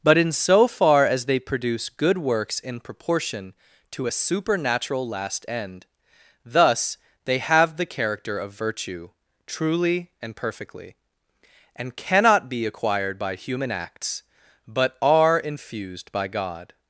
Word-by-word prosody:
But 155 +1 +8
in 165 -1 +4
so 195 - +6
far 145 - +5
as 130 -1 0
they 135 -1 +1
produce 120 -3 -4
good 180 +6 +1
works 120 -10 -2
in 125 -2 -9
proportion 115 - -4 0.4
to - - -5
a - - -1
supernatural 140 - -1
last 100 -2 -5
end, 100 -6 -8 0.6
thus - - +3 0.3
they 130 0 +1
have 160 +3 +4
the 180 +1 -2
character 105 -6 -4
of 100 0 -8
virtue, 100 -5 -7 0.4
truly 175 +2 -1
and 115 -2 -11
perfectly; - - -9 0.8
and 120 0 -9
cannot 200 - +5
be 120 -3 -4
acquired 100 -2 -2
by 95 -2 -4
human 130 +6 -5
acts, 110 - -5 0.4
but 130 +3 0
are 160 +3 +6
infused 105 - -9
by 100 -1 -3
God. 90 -3 -7
130 Hz, 135 wpm, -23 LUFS, 105-160 Hz, 0.8 s, But